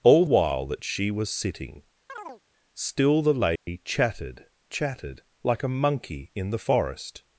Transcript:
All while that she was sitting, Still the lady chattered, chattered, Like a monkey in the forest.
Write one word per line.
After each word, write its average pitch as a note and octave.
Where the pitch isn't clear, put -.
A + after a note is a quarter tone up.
All D#3
while D#2
that C#2
she G2+
was G#2
sitting, -
Still D3
the D3+
lady F2
chattered, F2
chattered, B2+
Like A#2+
a C3
monkey C3
in F#2+
the A2
forest. -